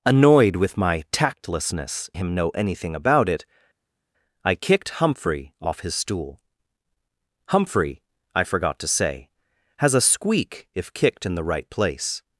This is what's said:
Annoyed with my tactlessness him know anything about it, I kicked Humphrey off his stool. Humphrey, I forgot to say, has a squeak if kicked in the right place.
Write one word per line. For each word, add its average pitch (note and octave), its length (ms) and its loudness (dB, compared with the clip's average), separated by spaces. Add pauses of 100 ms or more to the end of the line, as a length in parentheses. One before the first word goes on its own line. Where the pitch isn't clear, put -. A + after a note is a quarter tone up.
Annoyed C3+ 520 8
with F#2 220 0
my E2+ 340 0
tactlessness - 1000 -4
him F2 220 -6
know F2 160 0
anything F2+ 440 -4
about A2+ 340 2
it, E2 160 -2 (1000)
I F#2 120 0
kicked - 460 -2
Humphrey D#2+ 600 -2
off D#2+ 200 -4
his E2+ 120 -6
stool. D2+ 480 -6 (1080)
Humphrey, F#2 520 0 (340)
I F2+ 80 0
forgot F2 360 -2
to E2 80 -8
say, C#2 420 -4 (480)
has C#3+ 160 2
a B2+ 80 4
squeak - 720 -2
if - 220 -8
kicked - 320 0
in F2+ 80 -2
the E2 160 -4
right D2+ 180 -4
place. - 540 -4 (160)